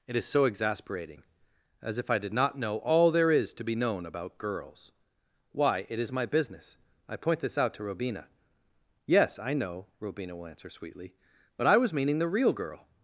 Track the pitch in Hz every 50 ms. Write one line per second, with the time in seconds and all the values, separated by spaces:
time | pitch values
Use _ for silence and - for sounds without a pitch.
0 | _ - 120 120 113 - - 143 139 127 104 - 113 107 104 - - - 101 90
1 | 85 78 76 - - _ _ _ _ _ _ _ _ _ _ _ - 113 107 117
2 | 120 - 120 104 98 98 107 120 131 139 - 139 120 107 107 110 113 120 160 165
3 | 170 170 156 170 165 165 156 139 110 - - - 117 113 113 113 123 117 104 92
4 | 87 82 80 87 87 90 _ _ - 104 98 85 71 67 - - - - _ _
5 | _ _ _ _ _ _ _ _ _ _ - 139 147 131 101 92 101 - 117 113
6 | 120 104 127 131 123 104 - 160 147 - 95 - - - - _ _ _ _ _
7 | _ - 107 - - 160 165 160 - 123 - 147 131 113 - - 104 101 98 90
8 | 123 127 107 82 - _ _ _ _ _ _ _ _ _ _ _ _ _ _ _
9 | _ - 160 196 160 - - - 104 127 147 143 107 90 87 90 98 _ _ _
10 | 110 104 82 - 95 90 87 85 85 82 78 - - 85 - - 85 80 - -
11 | 90 95 _ _ _ _ _ _ _ _ _ - 120 143 185 233 262 220 160 143
12 | 135 143 147 156 165 170 180 226 269 226 135 104 92 78 78 - _ _ _ _